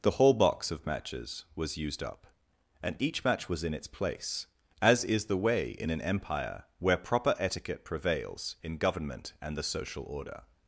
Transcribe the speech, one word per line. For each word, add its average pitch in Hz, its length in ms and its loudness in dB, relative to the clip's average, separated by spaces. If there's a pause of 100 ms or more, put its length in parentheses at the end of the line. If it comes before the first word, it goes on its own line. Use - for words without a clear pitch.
The 104 80 6
whole 135 240 8
box 104 380 4
of 80 140 -6
matches - 580 -6 (120)
was 80 220 -4
used 76 240 -4
up, - 240 -8 (560)
and - 180 -4
each 147 260 -2
match 123 240 0
was 82 160 -2
in 80 80 0
its - 140 -8
place, - 600 -6 (340)
as 120 220 6
is 107 220 0
the 101 100 0
way 95 360 0
in 73 180 -4
an 80 120 0
empire 73 640 -4 (160)
where 90 160 4
proper 123 420 0
etiquette - 460 -2
prevails 73 800 -4
in 82 140 -4
government 78 640 -2
and 76 160 -4
the - 60 -4
social - 400 -6
order. - 400 -10 (240)